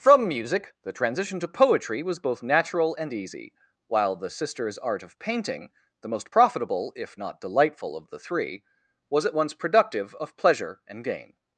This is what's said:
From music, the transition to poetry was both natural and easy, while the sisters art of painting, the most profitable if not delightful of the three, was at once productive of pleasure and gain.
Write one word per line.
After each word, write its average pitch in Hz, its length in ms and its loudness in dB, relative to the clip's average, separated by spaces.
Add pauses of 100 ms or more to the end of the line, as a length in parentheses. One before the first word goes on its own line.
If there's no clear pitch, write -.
From 262 260 8
music, 139 540 -2
the 95 100 -8
transition 180 500 -2
to 170 60 -4
poetry 165 540 2
was 175 160 -4
both 123 240 -4
natural 160 540 0
and 156 180 -8
easy, 90 400 -10 (320)
while 104 300 2
the 90 160 -8
sisters 117 480 -6
art 107 240 -4
of - 160 -20
painting, 220 500 -6 (320)
the - 60 -10
most 110 240 -6
profitable 123 680 2
if 110 240 -10
not 92 220 -10
delightful 101 560 0
of 78 120 -12
the 76 120 -14
three, 101 420 -6 (480)
was 151 160 0
at 156 80 -4
once 156 200 -2
productive 165 680 0
of - 160 -8
pleasure 110 500 2
and 110 160 -14
gain. 82 300 -8 (240)